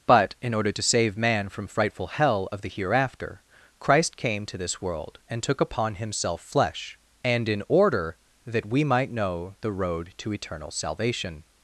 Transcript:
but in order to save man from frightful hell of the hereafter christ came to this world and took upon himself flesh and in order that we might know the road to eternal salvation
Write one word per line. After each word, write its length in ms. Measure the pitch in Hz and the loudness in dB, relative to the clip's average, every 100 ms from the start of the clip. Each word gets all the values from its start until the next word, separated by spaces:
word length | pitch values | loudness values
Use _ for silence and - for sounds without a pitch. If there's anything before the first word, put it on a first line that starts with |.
but 300 | - 120 95 - | 8 6 6 -2
in 120 | 123 | -4
order 180 | 110 104 | 0 0
to 100 | 101 | 0
save 360 | - 120 113 98 | 2 4 2 0
man 320 | 117 110 98 | 0 0 -4
from 180 | - 98 | -8 -6
frightful 400 | - 107 - 90 | 0 -2 -2 -8
hell 420 | - 147 104 92 | 2 2 2 -2
of 100 | 101 | -6
the 80 | 98 | -8
hereafter 720 | - 92 123 131 - - - _ - - _ | -6 0 0 0 -6 -12 -12 _ -20 -20 _
christ 380 | - 143 175 - | 4 4 4 -2
came 280 | 127 104 | -4 -4
to 120 | 104 92 | -6 -6
this 240 | 87 - | -6 -4
world 380 | 95 80 - - _ | -4 -4 -8 -14 _
and 120 | 117 | -6
took 200 | - 139 | -2 0
upon 340 | 165 - 110 | 0 0 -2
himself 460 | 98 110 - 101 85 | -2 -6 -4 -4 -4
flesh 560 | - 147 95 - - - _ _ | -2 2 2 -2 -14 -16 _ _
and 240 | 127 120 110 | 0 2 2
in 160 | 104 - | -2 4
order 500 | 156 202 113 82 - _ _ - | 4 6 2 -2 -8 _ _ -4
that 200 | 113 107 | -4 0
we 180 | 127 | 2
might 280 | 151 127 131 | 4 2 2
know 440 | 117 98 85 90 101 | -2 -2 -2 -8 -6
the 100 | 110 | -4
road 420 | 95 90 85 85 - | -2 -2 -2 -6 -10
to 160 | 110 | -6
eternal 380 | 104 - 80 76 | -6 -8 -10 -10
salvation 720 | - 78 80 117 117 95 78 - _ | -6 -6 -2 -2 -2 -8 -10 -18 _